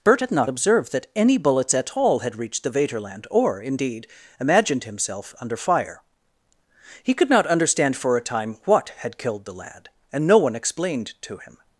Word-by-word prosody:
Bert 245 +6 +6
had 255 - -4
not - - +1
observed 135 - +1
that 130 - -4
any 240 +5 +4
bullets 130 - +2
at 130 - -3
all 260 -4 +2
had 120 -2 -7
reached 115 -2 -6
the - - -2
Vaterland 110 -8 -4
or, 235 +3 +1
indeed, 130 -4 -5 0.3
imagined 145 - +3
himself 105 -3 -6
under - - -7
fire. - - -1 1.0
He 255 - +1
could 350 +2 +1
not 230 -7 +5
understand 160 -5 +2
for 125 -3 0
a - - -4
time 110 -2 -5
what - - +3
had - - -9
killed 100 -1 -6
the 100 - -12
lad, 90 -1 -17 0.2
and 150 +4 -2
no 215 +3 +9
one 125 - +1
explained 145 - -4
to - - -11
him. - - -21
135 Hz, 190 wpm, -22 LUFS, -, 1.0 s, no